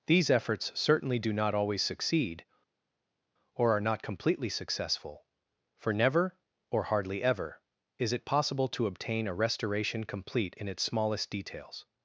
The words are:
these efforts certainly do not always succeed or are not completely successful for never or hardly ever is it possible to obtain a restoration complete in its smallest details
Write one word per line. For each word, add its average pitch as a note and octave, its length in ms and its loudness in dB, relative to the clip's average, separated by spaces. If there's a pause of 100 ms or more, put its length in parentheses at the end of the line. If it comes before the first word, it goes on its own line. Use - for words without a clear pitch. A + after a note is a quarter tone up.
these E3+ 220 6
efforts A#2 440 2
certainly C3+ 460 2
do A2 120 0
not G#2+ 220 2
always G#2 280 0
succeed G2 640 -2 (1080)
or A#2 180 4
are G#2 80 2
not G#2+ 220 0
completely A2+ 480 -2
successful - 760 -6 (500)
for - 180 -2
never C3+ 440 2 (320)
or A#2 160 0
hardly G2 380 0
ever F#2+ 380 0 (380)
is A#2 140 0
it - 120 -4
possible C#3 440 0
to A#2 180 -2
obtain A2 400 -2
a F2+ 80 -4
restoration G#2+ 720 -2
complete G2 500 -4
in G2+ 140 -6
its F#2 140 -6
smallest G#2+ 460 -2
details - 560 -10 (200)